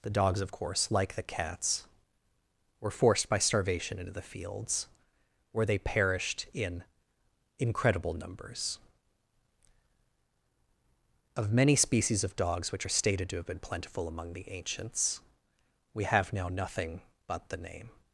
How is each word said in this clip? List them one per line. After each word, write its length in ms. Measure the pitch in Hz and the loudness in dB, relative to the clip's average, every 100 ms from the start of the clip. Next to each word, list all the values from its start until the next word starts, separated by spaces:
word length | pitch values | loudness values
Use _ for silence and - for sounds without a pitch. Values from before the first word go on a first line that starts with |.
The 60 | 110 | 0
dogs, 320 | 101 95 95 | 2 2 2
of 120 | 95 | -4
course, 400 | - 90 - - | -6 -4 -2 2
like 240 | 101 98 - | 2 2 -4
the 80 | |
cats, 600 | - - 80 90 - - - _ _ _ _ _ _ _ _ _ | -6 -4 -4 -4 -2 -2 -6 _ _ _ _ _ _ _ _ _
were 120 | 104 | -6
forced 360 | - 120 101 - | 6 6 6 2
by 120 | 101 | 2
starvation 600 | - 110 95 87 - 95 | 4 2 2 -2 -2 -6
into 140 | 90 | -8
the 80 | 98 | -10
fields, 680 | - 95 90 101 113 - - _ _ _ _ _ _ | -10 -10 -8 -8 -4 -4 -6 _ _ _ _ _ _
where 140 | 110 107 | 0 2
they 120 | 101 | 2
perished 680 | - 110 95 92 - - - | 2 4 4 2 -2 -6 -6
in 300 | - 95 87 - _ _ _ _ _ _ _ | -4 -4 -4 -10 _ _ _ _ _ _ _
incredible 560 | 120 104 120 95 85 | 0 4 4 4 0
numbers. 680 | 85 87 90 - - - - - _ _ _ _ _ _ _ _ _ _ _ _ _ _ _ _ _ _ _ _ _ _ _ _ - | -4 -6 -10 -12 -8 -6 -8 -14 _ _ _ _ _ _ _ _ _ _ _ _ _ _ _ _ _ _ _ _ _ _ _ _ -2
Of 160 | 104 | 2
many 240 | 117 139 139 | 6 6 6
species 480 | - 120 - 107 | 4 2 2 0
of 140 | 98 - | 0 0
dogs 340 | 87 87 - | 0 0 -4
which 160 | 98 | -6
are 100 | 95 | -2
stated 340 | - 110 98 92 | 0 2 0 -2
to 60 | 87 | -4
have 100 | 82 | -6
been 120 | 87 | -8
plentiful 480 | - 85 - - 85 | -6 -8 -6 -6 -4
among 280 | 80 85 | -6 -8
the 140 | 92 - | -10 -10
ancients, 680 | 92 - - 107 - - - _ _ _ _ _ _ _ | -10 -8 -8 -6 -2 -2 -2 _ _ _ _ _ _ _
we 100 | 110 | -4
have 280 | 98 107 92 | 2 2 2
now 160 | 98 90 | -4 -2
nothing 560 | 92 92 - 82 82 - _ - | -4 -4 -4 -6 -8 -16 _ -8
but 200 | 85 - | -8 -6
the 80 | 85 | -10
name. 380 | 87 82 117 - _ | -8 -14 -16 -20 _